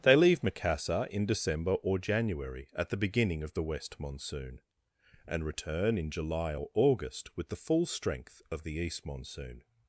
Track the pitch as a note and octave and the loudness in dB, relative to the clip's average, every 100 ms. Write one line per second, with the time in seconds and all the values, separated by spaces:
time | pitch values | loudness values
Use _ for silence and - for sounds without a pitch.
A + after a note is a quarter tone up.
0 | C3+ C#3 F3 E3+ F#2+ - F2 D#2 - F2 | 8 8 8 6 0 0 -2 0 0 -2
1 | - G2+ G2+ A2 - D#2 E2 F#2+ - F#2+ | -2 -2 0 2 0 0 0 0 2 0
2 | F#2+ G#2+ A2+ D#2 C2 C2 C2+ - F2 G2 | 0 0 0 -2 -6 -10 -8 -6 -4 -2
3 | G2+ A#2+ G#2+ D#2+ D2+ - D#2+ D2+ - - | 0 2 2 0 -2 -4 -2 -4 -6 -8
4 | C#2+ C2+ - D2 C2 B1+ _ _ _ _ | -8 -8 -8 -6 -8 -12 _ _ _ _
5 | _ - - E2 D#2 - D#2+ D#2+ G#2+ A2 | _ -20 -6 -4 -4 -6 -4 0 2 0
6 | D#2 E2 D#2 D#2+ E2 D2 - G#2 C#3 B2 | -2 -4 -4 -2 -2 -4 -2 4 4 4
7 | - - - - - - - E3 E3+ - | -2 -10 -12 -10 -8 -8 0 0 2 -2
8 | - C2+ - - _ D#2 D#2+ D#2 E2+ - | -4 -4 -10 -20 _ -8 -6 -4 -4 -4
9 | D2+ C#2 C#2+ - C2+ A#1+ _ _ | -8 -8 -10 -12 -12 -14 _ _